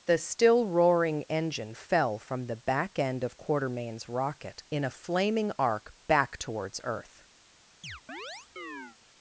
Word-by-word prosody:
the 170 - +6
still 230 +8 +5
roaring 170 -4 +4
engine 155 -9 -3
fell 155 - +1
from 125 +2 -7
the 115 - -5
back 135 - -2
end 130 -2 -1
of 125 0 -5
Quartermain's 120 -6 -3
rocket 130 +4 -5
in 145 -2 -1
a 130 - -2
flaming 205 - 0
arc 105 -2 -1
back - - +3
towards - - -6
Earth. - - -8
145 Hz, 125 wpm, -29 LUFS, 125-175 Hz, -, the